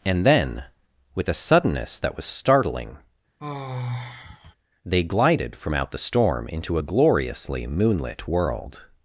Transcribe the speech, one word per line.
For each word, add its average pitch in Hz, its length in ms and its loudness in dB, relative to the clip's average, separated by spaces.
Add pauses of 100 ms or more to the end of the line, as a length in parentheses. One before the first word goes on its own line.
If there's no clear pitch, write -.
And 92 200 2
then, 71 400 2 (500)
with 90 140 -2
a 85 40 0
suddenness 80 640 2
that - 160 -4
was - 100 -6
startling, 64 720 0 (1900)
they 92 180 2
glided 95 540 2
from 78 180 -4
out 67 160 -2
the - 80 -8
storm 73 500 0
into 82 300 -2
a 78 40 2
gloriously 73 840 0
moonlit 82 600 0
world. - 580 -2 (200)